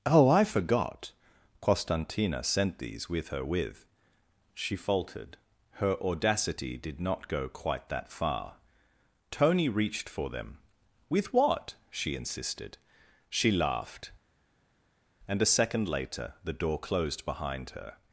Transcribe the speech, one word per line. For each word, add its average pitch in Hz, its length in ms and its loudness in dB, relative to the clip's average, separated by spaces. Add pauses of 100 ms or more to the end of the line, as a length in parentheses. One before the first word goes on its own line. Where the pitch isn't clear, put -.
'Oh, 139 240 8
I 180 140 8
forgot! 110 680 0 (500)
Costantina 82 800 0
sent 98 360 0
these 55 280 -8
with 82 220 -2
her 67 160 -4
with' 76 400 -2 (680)
She - 220 -6
faltered; - 640 -2 (360)
her 98 280 2
audacity 87 760 0
did 67 220 -10
not 92 280 -2
go 69 200 -2
quite - 420 -4
that 67 220 -6
far. 60 440 -4 (720)
Tony 165 400 2
reached 107 400 -2
for 71 200 -4
them. 58 280 -10 (520)
'With 196 240 0
what?' - 420 2 (140)
she - 260 -4
insisted. - 600 -8 (520)
She - 220 4
laughed; 71 600 -2 (1160)
and 101 140 0
a 107 40 4
second 110 420 2
later 67 540 -4
the 85 100 -4
door 78 260 0
closed 82 460 -2
behind 69 460 -6
her. - 240 -12 (200)